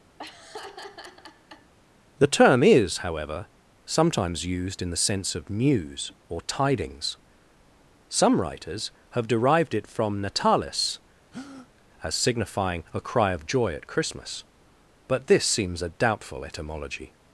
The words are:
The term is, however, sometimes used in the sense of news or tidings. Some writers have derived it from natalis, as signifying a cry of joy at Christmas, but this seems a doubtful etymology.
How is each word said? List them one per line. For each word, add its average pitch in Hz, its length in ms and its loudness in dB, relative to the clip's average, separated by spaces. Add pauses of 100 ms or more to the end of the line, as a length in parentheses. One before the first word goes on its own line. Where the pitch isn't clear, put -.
(2250)
The 139 60 8
term 143 380 6
is, 147 340 8
however, 78 480 -6 (400)
sometimes 95 580 0
used 90 380 -4
in 90 80 -4
the 85 60 -6
sense 98 400 -2
of 80 140 -10
news 104 600 0 (180)
or 85 140 -8
tidings. 104 760 -4 (920)
Some 214 320 4
writers 80 500 -6 (200)
have 117 180 -2
derived 131 460 2
it 104 120 -2
from 101 340 -2
natalis, 101 760 0 (1040)
as 80 140 -4
signifying 95 680 -2 (100)
a 101 80 -4
cry 104 300 2
of 85 160 -6
joy 113 280 0
at - 120 -12
Christmas, - 560 -6 (640)
but 131 220 -2
this 196 160 6
seems 90 380 -2
a 87 80 -6
doubtful 85 540 -2
etymology. 76 680 -10 (200)